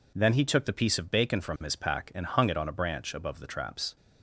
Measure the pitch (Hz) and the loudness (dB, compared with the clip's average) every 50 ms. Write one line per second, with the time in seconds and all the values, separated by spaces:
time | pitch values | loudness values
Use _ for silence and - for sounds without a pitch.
0 | _ _ _ 95 104 113 117 139 143 - - 143 - - - - 120 110 - - | _ _ _ 4 4 6 6 4 4 4 2 2 2 0 0 2 2 2 2 0
1 | 85 87 - 107 120 113 - 98 - - 78 - 78 76 - - - 85 73 - | -2 0 2 2 2 2 0 -2 -2 -4 -6 -6 -4 -6 -6 -4 -2 -2 -2 -2
2 | - - - 92 87 - - - 127 101 82 78 78 76 73 - 87 85 78 64 | -4 -8 -8 -6 -6 0 2 4 4 4 2 0 -2 -4 -2 -2 -2 -2 -2 -4
3 | 58 - - 73 78 76 69 - - - - - 64 - - - - - - _ | -8 -8 -10 -6 -6 -6 -8 -8 -12 -8 -6 -6 -6 -6 -6 -6 -8 -8 -8 _
4 | _ _ _ _ | _ _ _ _